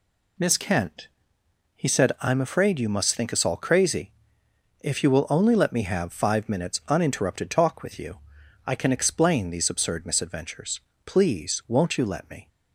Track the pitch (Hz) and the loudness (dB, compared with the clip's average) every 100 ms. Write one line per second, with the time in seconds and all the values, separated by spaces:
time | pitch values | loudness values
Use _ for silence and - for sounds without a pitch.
0 | _ _ _ _ 175 - - 170 90 - | _ _ _ _ 0 0 2 2 0 -8
1 | - _ _ _ _ _ _ _ 139 - | -20 _ _ _ _ _ _ _ 0 4
2 | 131 - - 131 131 - 202 160 113 101 | 4 2 0 0 0 2 2 2 0 0
3 | - - 117 - 92 85 - 175 180 92 | 0 -2 -2 0 0 -2 2 4 4 0
4 | - _ _ _ _ _ _ _ - - | -6 _ _ _ _ _ _ _ -6 0
5 | 147 131 151 147 214 226 156 117 92 92 | 4 4 4 2 4 4 2 0 -2 -4
6 | 87 - 107 110 104 98 87 - - 156 | -4 -2 0 0 -2 -6 -4 -8 0 0
7 | 165 - 95 - 85 - 165 - - - | 2 0 -4 -4 -2 2 2 0 -14 -10
8 | 78 - - - - _ - 131 135 127 | -12 -12 -18 -20 -20 _ -6 -2 0 0
9 | - - 165 147 90 85 - - - 82 | -2 2 2 2 -2 -4 -4 -4 -4 -6
10 | 85 - 85 82 82 - - - _ _ | -4 -4 -4 -10 -12 -14 -14 -16 _ _
11 | - 185 196 92 90 - - 117 165 - | -2 2 2 0 -6 -8 0 0 0 0
12 | 110 85 - - _ _ _ | -2 -4 -10 -18 _ _ _